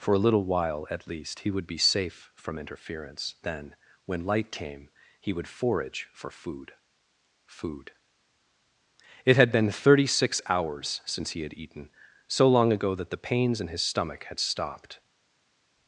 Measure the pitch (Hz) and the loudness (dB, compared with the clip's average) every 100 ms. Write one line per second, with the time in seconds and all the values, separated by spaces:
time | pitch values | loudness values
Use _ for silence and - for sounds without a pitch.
0 | - 98 110 107 92 90 82 76 78 87 | 2 4 4 4 2 0 0 -4 -6 -10
1 | - 82 76 - 104 98 85 82 - 101 | -8 -10 -10 -6 -4 -4 -6 -2 0 0
2 | 90 - - - - 78 73 69 - 80 | -4 -8 -20 -12 -10 -8 -10 -14 -10 -10
3 | 71 73 - - - 78 71 - _ _ | -10 -10 -12 -8 -8 -8 -12 -20 _ _
4 | - 87 87 110 107 - 78 71 73 _ | -6 -4 0 -2 -2 -10 -10 -12 -18 _
5 | _ _ - 85 82 - 123 95 65 - | _ _ -6 -6 -8 -4 -2 -2 -4 -10
6 | - - - - 87 69 67 _ _ _ | -12 -14 -16 -12 -10 -10 -14 _ _ _
7 | _ _ _ _ _ - 85 73 67 _ | _ _ _ _ _ -10 -10 -10 -16 _
8 | _ _ _ _ _ _ _ _ _ _ | _ _ _ _ _ _ _ _ _ _
9 | - - - 127 123 113 107 - 143 143 | -20 -2 4 6 6 6 2 4 6 8
10 | 139 - 127 - - 90 82 71 - - | 6 0 0 -2 -2 0 0 -6 -8 -8
11 | - - 78 80 76 - 80 76 71 _ | -8 -6 -6 -6 -8 -10 -14 -14 -16 _
12 | - _ _ - 131 127 117 104 101 95 | -20 _ _ 4 6 8 6 4 0 -2
13 | 90 110 - 123 123 110 85 - - - | -4 -8 -2 0 0 0 -4 -4 -4 -2
14 | 80 71 - - - - 76 69 - - | -4 -8 -12 -6 -6 -4 -6 -8 -18 -20
15 | _ _ _ _ _ _ _ _ | _ _ _ _ _ _ _ _